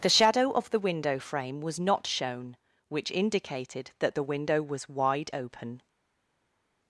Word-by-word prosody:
The 185 - +3
shadow 225 +7 +8
of 245 - -1
the 225 - +3
window 155 -9 0
frame 135 0 -6
was 160 +1 -5
not 195 +3 +2
shown, 125 -1 -3 0.3
which 150 -2 -3
indicated 180 -10 -2
that - - 0
the 150 - 0
window 150 +2 0
was 145 -3 -6
wide 135 +2 0
open. 125 -2 -9
145 Hz, 150 wpm, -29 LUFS, 130-180 Hz, 0.3 s, shadow